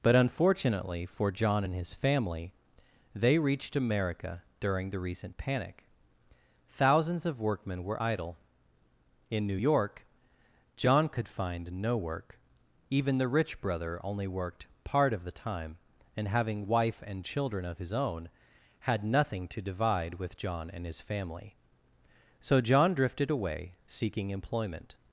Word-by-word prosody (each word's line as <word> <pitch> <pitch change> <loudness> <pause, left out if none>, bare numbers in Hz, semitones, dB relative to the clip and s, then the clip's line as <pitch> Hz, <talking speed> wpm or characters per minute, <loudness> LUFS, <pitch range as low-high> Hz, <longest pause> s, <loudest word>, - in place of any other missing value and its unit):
But 120 +1 +8
unfortunately 125 - +4
for 100 +2 -1
John 105 +1 +2
and 90 -2 -4
his 90 -1 -3
family, 100 - 0 0.6
they 125 +7 +5
reached 140 -2 0
America 95 -8 -1 0.2
during 95 -1 -1
the 100 - -4
recent 90 -1 -7
panic. - - -4 0.9
Thousands 160 +5 +4
of 145 -10 -2
workmen 95 -4 -3
were 110 +4 -3
idle. 90 -7 -2 0.9
In 105 -2 0
New 100 -1 -1
York, 110 0 +2 0.7
John 145 +5 +6
could 125 -6 -5
find 90 -2 -5
no 110 +6 0
work. 80 -6 -6 0.5
Even 135 -1 +3
the 130 -1 +2
rich 155 +5 +1
brother 85 -2 -3
only 100 0 -4
worked 90 -2 -6 0.2
part 140 -3 +4
of 90 -5 -6
the 90 - -8
time, 85 -8 -7 0.4
and 105 -1 -3
having 105 -2 0
wife 115 -1 +2
and 95 -3 -8
children 120 -6 -2
of 85 0 -7
his 90 -3 -8
own, 85 0 -2 0.5
had 120 -5 +1
nothing 110 -5 +2
to 110 - -7
divide 95 -3 0
with 90 -1 -7
John 85 -2 -5
and 85 - -9
his 85 0 -5
family. 100 +1 -7 0.8
So 135 - +5
John 140 +9 +6
drifted 140 +1 +1
away 90 - -2
seeking 105 -3 -1
employment. 95 -2 -5
105 Hz, 145 wpm, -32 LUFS, 90-125 Hz, 0.9 s, But